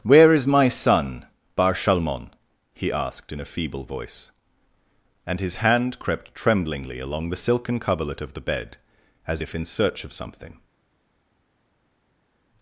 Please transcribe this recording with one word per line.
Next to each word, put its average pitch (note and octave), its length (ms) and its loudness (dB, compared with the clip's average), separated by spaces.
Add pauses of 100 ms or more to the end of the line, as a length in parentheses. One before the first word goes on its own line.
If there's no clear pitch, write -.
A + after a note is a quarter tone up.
"Where D#3 300 10
is C3+ 140 2
my C#3 200 4
son, D2+ 600 2 (280)
Bar F#2 200 2
Shalmon?" E2+ 560 0 (420)
he - 180 -4
asked C#2 400 -6
in D2+ 80 -10
a C#2+ 140 -12
feeble C#2 300 -6
voice, B1 480 -12 (960)
and F2 120 -4
his F#2 180 -4
hand A#2+ 420 0
crept - 340 -6
tremblingly D2+ 680 -2
along D2+ 300 -6
the F2+ 60 -4
silken A#2+ 440 -2
coverlet D#2+ 400 -4
of C#2+ 140 -10
the D2+ 80 -10
bed C2 360 -6 (500)
as D#2+ 160 -4
if D#2 120 -8
in E2 120 -6
search - 400 -2
of C#2+ 80 -10
something. - 480 -8 (2000)